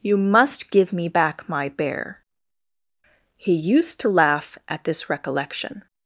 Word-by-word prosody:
You 205 Hz, -1 st, +1 dB
must 225 Hz, +8 st, +4 dB
give 195 Hz, -1 st, +2 dB
me 170 Hz, -2 st, -4 dB
back 165 Hz, -3 st, -1 dB
my 140 Hz, -1 st, -4 dB
bear." 140 Hz, -, -7 dB, 1.1 s
He 180 Hz, -, -2 dB
used 255 Hz, -, +2 dB
to 230 Hz, -, 0 dB
laugh 150 Hz, -5 st, +2 dB
at 155 Hz, 0 st, -8 dB
this 165 Hz, 0 st, -2 dB
recollection. 140 Hz, +7 st, -5 dB
170 Hz, 140 wpm, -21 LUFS, 150-205 Hz, 1.1 s, must